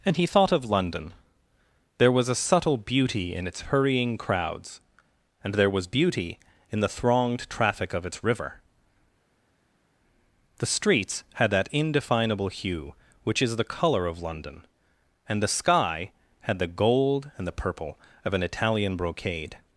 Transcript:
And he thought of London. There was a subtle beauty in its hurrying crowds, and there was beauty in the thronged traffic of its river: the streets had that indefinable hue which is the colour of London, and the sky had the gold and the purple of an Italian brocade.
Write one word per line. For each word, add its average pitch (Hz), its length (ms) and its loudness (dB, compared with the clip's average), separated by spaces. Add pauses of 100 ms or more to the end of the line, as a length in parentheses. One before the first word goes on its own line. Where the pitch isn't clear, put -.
And 190 120 2
he 175 80 4
thought 196 260 4
of 131 180 0
London. 87 440 0 (840)
There 123 120 8
was 123 160 2
a 123 80 0
subtle 165 420 2
beauty 110 580 -2
in 90 100 -6
its - 160 -10
hurrying 127 560 0
crowds, 87 640 -4 (640)
and 104 100 -6
there 101 160 6
was 95 160 -2
beauty 117 540 -2 (320)
in 107 80 -2
the 101 100 2
thronged 120 600 0
traffic 104 440 0
of 87 100 -4
its 87 200 -10
river: 107 380 -4 (2000)
the 117 80 -2
streets - 560 0 (140)
had 113 120 4
that 98 240 2
indefinable 117 760 0
hue 82 440 -6 (300)
which - 180 0
is 113 160 0
the 113 80 0
colour 120 400 0
of 85 160 -4
London, 78 460 -10 (600)
and 104 140 0
the 104 60 2
sky 92 640 0 (300)
had 98 180 -2
the 90 80 0
gold 135 720 2
and 90 80 -4
the - 120 -6
purple - 400 -6 (260)
of 92 80 0
an 92 100 2
Italian 104 540 0
brocade. 82 600 -6 (180)